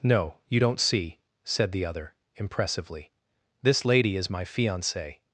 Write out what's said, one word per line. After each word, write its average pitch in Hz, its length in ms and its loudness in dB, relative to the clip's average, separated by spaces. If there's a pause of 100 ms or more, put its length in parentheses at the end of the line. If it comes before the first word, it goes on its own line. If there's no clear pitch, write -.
"No, 104 320 4 (140)
you 120 100 2
don't 120 220 2
see," - 380 -2 (260)
said 101 280 -2
the 92 120 -2
other, 82 300 -8 (220)
impressively. 92 760 -6 (500)
"This 135 220 2
lady 120 320 4
is 92 140 -4
my 92 160 -6
fiancée." 90 720 -4 (160)